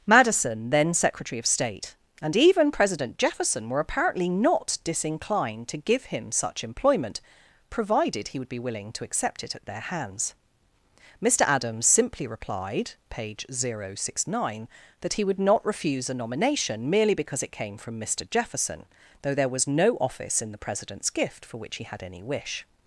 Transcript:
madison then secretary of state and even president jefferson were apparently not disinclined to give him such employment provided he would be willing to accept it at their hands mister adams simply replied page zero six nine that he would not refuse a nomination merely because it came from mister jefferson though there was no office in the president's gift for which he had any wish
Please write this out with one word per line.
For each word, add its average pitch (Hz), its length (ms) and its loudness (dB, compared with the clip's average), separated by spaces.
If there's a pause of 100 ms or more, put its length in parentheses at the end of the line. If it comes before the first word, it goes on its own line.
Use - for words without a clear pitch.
madison 170 640 6
then 156 240 4
secretary - 420 0
of 113 80 -8
state - 480 0 (300)
and 156 120 -2
even 311 360 8
president 151 480 0
jefferson 233 500 0
were 131 100 0
apparently - 500 0
not 226 540 2
disinclined 156 840 -2
to - 100 -8
give 226 280 0
him 117 260 -8
such - 320 -2
employment 127 580 0 (480)
provided 214 600 0
he 143 100 -6
would 127 100 -8
be 120 100 -6
willing 110 320 -6
to - 120 -8
accept - 400 -4
it - 100 -8
at - 120 -12
their 101 140 -10
hands 113 540 -6 (880)
mister 233 240 4
adams 117 400 0
simply 226 420 2
replied 110 640 -6 (180)
page 107 420 -8
zero 113 420 -4
six - 320 -4
nine 147 440 -4 (320)
that 175 140 -4
he 208 100 0
would 190 160 2
not 196 260 6
refuse 139 420 -2
a 135 60 -4
nomination 123 800 -2
merely 208 240 4
because 143 260 -4
it - 100 -8
came 104 240 -8
from 117 220 -10
mister - 260 -6
jefferson - 600 -4 (380)
though 139 100 0
there 135 160 2
was 127 160 0
no 165 320 4
office - 460 -2
in 107 80 -8
the 104 100 -14
president's - 480 -6
gift - 340 -2
for - 140 -12
which - 200 -10
he - 60 -8
had 104 200 -10
any 90 180 -12
wish - 460 -6 (180)